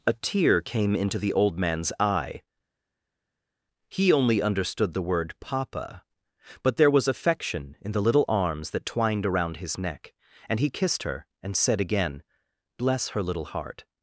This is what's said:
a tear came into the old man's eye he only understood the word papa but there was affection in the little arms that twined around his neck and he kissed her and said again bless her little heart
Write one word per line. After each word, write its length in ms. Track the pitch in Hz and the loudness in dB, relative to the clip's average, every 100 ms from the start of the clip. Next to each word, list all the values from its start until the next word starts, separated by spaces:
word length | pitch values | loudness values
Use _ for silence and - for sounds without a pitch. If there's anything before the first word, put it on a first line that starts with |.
| - | -2
a 60 | |
tear 480 | 113 - 202 151 90 | -4 -4 2 4 4
came 340 | - 117 104 | 2 0 0
into 240 | 101 101 104 | 2 0 0
the 140 | 101 | 0
old 260 | 92 104 85 | 2 2 2
man's 340 | 90 80 85 - | -2 -2 -4 -2
eye 420 | 104 92 67 - _ _ _ _ _ _ _ _ _ _ _ _ _ _ _ | 0 0 -4 -12 _ _ _ _ _ _ _ _ _ _ _ _ _ _ _
he 240 | - 190 | 0 4
only 280 | 147 123 110 | 6 6 4
understood 520 | 101 98 90 - 101 | 2 0 -2 0 0
the 80 | 95 | 0
word 320 | 87 85 80 - | 0 -2 -2 -10
papa 640 | - 131 135 - - 85 _ _ _ _ - - | -6 -6 -4 -8 -10 -14 _ _ _ _ -20 -2
but 140 | 131 123 | -2 6
there 140 | 147 | 6
was 160 | 139 131 | 6 4
affection 680 | 127 165 165 - 82 69 - | 0 0 0 -4 -8 -8 -10
in 120 | 104 | -4
the 80 | 104 | 0
little 240 | 104 139 - | 4 4 2
arms 420 | 104 90 76 78 | 0 0 -2 -6
that 140 | 95 | -6
twined 400 | - 117 110 107 | -4 -2 0 0
around 320 | 98 92 85 78 | 0 0 -2 -6
his 220 | 85 - | -8 -4
neck 340 | 90 76 - _ _ _ - | -6 -6 -16 _ _ _ -4
and 120 | 110 | -2
he 100 | 139 | -2
kissed 340 | - 180 - | -2 -2 -2
her 240 | - 69 - _ | -4 -8 -12 _
and 160 | 98 98 | -8 -2
said 240 | - 104 | 0 0
again 420 | 90 101 87 71 _ _ _ _ _ - | 0 0 -2 -6 _ _ _ _ _ -4
bless 320 | 127 131 - | -2 -2 -4
her 140 | 107 | -4
little 220 | 90 82 | -2 -4
heart 400 | 76 85 73 - _ _ | -4 -8 -8 -14 _ _